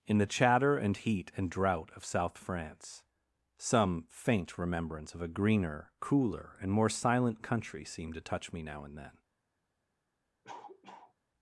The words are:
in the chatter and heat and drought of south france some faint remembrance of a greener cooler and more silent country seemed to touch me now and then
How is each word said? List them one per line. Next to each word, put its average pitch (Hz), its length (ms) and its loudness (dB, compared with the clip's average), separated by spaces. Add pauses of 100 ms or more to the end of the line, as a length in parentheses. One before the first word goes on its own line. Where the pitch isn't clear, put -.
in 107 140 4
the 104 80 6
chatter 127 520 4
and 101 200 0
heat 101 420 -2
and 95 140 -2
drought 92 460 0
of 98 100 -14
south 87 320 -2
france - 640 -8 (560)
some 92 500 2
faint - 500 0
remembrance 82 560 -4
of 85 80 -6
a 85 60 -4
greener 90 720 2
cooler 123 600 0
and 98 120 -2
more 110 160 6
silent 120 520 2
country 110 440 -4
seemed 80 300 -10
to 80 60 -8
touch - 320 -6
me 82 120 -8
now 73 180 -10
and 71 160 -14
then 69 180 -16 (2250)